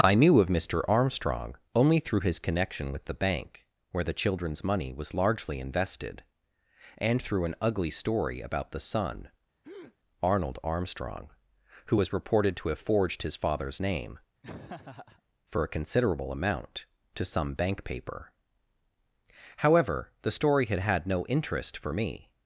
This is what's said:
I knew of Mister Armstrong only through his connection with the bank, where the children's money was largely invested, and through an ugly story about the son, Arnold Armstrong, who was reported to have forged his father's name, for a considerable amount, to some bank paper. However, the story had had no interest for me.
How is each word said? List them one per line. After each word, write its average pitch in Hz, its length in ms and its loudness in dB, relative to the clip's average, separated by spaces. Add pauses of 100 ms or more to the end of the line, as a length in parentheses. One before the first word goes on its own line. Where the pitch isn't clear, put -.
I 95 120 6
knew 143 240 8
of 87 100 4
Mister 87 400 2
Armstrong 67 680 0 (180)
only 151 240 6
through 104 220 0
his 87 180 2
connection 82 520 -2
with 69 140 -8
the - 80 -6
bank, - 540 -4 (240)
where 87 120 0
the 80 140 -2
children's 87 460 -2
money 90 280 0
was 71 220 -8
largely 95 460 0
invested, 67 640 -4 (720)
and 117 240 0
through 95 240 0
an 82 160 -4
ugly 98 300 0
story 76 500 -2
about 67 300 -6
the 78 80 -8
son, 87 500 -2 (920)
Arnold 85 420 0
Armstrong, 80 680 -6 (580)
who 113 100 4
was 101 160 4
reported 98 460 2
to - 120 -4
have 76 100 -2
forged 98 440 0
his 78 140 -4
father's 69 440 -2
name, 82 380 -4 (1300)
for - 160 -2
a 78 120 -4
considerable 76 580 0
amount, 78 540 -4 (280)
to - 100 -4
some 73 300 -2
bank 92 300 -2
paper. - 480 -10 (1300)
However, 147 520 4 (120)
the 110 100 0
story 143 340 4
had 98 140 0
had 92 260 0
no 92 200 0
interest 127 520 -2
for 76 160 -4
me. 85 380 -6 (140)